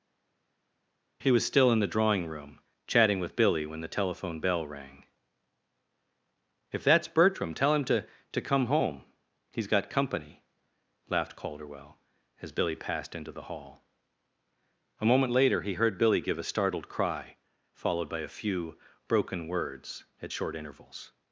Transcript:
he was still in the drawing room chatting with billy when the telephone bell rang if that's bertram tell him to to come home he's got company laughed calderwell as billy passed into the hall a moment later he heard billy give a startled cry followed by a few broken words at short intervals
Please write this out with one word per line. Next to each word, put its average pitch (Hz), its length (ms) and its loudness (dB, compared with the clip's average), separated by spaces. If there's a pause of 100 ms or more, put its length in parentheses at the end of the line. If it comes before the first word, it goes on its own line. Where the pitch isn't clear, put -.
(1200)
he 139 100 4
was 120 140 6
still 131 260 6
in 113 60 6
the 101 160 2
drawing 107 320 2
room 73 320 -10 (300)
chatting 104 320 4
with 87 160 -4
billy 95 280 4
when 78 180 -6
the 82 180 -6
telephone 90 400 -4
bell 87 260 0
rang 71 400 -14 (1700)
if - 120 -4
that's 160 240 4
bertram 180 460 2
tell 143 220 2
him 147 100 0
to 117 220 0 (240)
to 123 100 -2
come 135 240 0
home 110 380 -2 (480)
he's 107 160 -4
got 101 240 0
company 82 500 -4 (680)
laughed 85 260 -2
calderwell 73 640 -12 (440)
as 80 100 -10
billy 82 240 0
passed 80 380 -6
into 78 180 -8
the 76 140 -12
hall 76 380 -12 (1160)
a 110 60 -2
moment 123 260 4
later 120 300 4
he 92 140 -4
heard 101 240 0
billy 107 240 4
give 80 160 -2
a 82 60 -6
startled 90 440 -2
cry 82 480 -4 (380)
followed 85 340 -2
by 82 120 -4
a 76 160 -8
few 90 420 -2 (280)
broken 98 400 0
words 78 600 -6 (160)
at 87 100 -8
short 82 240 -4
intervals - 560 -12 (220)